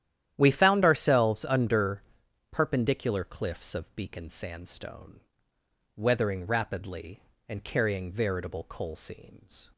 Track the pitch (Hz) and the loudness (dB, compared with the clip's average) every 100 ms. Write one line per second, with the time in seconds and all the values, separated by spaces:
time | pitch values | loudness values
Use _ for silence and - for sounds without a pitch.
0 | _ _ _ - 143 - 190 202 185 151 | _ _ _ 4 4 6 4 6 4 6
1 | - 131 110 104 - 131 113 113 98 101 | 6 6 4 0 0 0 4 2 2 -2
2 | _ _ _ _ _ - 151 131 117 139 | _ _ _ _ _ -2 0 2 0 0
3 | 127 101 90 - 95 85 - - - - | 0 -2 -4 -4 -6 -4 -4 -4 -6 -8
4 | 95 90 82 - 87 85 90 - - - | -8 -8 -4 -4 -4 -8 -8 -8 -10 -12
5 | - - _ _ _ _ _ _ _ - | -18 -20 _ _ _ _ _ _ _ -4
6 | 110 120 107 95 90 113 107 95 95 85 | 0 2 0 -2 -2 -2 -2 -6 -6 -10
7 | 82 101 _ _ - 104 - 143 110 98 | -10 -16 _ _ -12 -10 -4 0 0 0
8 | 90 101 107 92 85 82 - - 87 78 | -6 -2 -2 -2 -4 -8 -10 -8 -8 -6
9 | - - - - - - - | -8 -10 -16 -20 -10 -10 -10